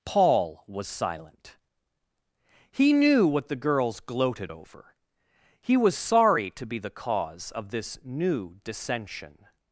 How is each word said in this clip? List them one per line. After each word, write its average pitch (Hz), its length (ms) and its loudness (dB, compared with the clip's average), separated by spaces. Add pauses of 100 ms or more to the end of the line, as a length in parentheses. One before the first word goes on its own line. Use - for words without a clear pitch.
Paul 113 600 2
was 101 200 -6
silent. 80 680 -8 (1120)
He 285 220 4
knew 285 340 6
what 147 200 0
the 147 80 -4
girls 127 440 0
gloated 120 540 -2
over. - 460 -20 (640)
He 254 180 2
was 220 200 2
sorry 196 540 2
to - 140 -12
be 113 140 -8
the 98 100 -8
cause 87 640 -6
of 107 180 -10
this 113 340 -8
new 127 600 -4
dissension. 107 840 -10 (240)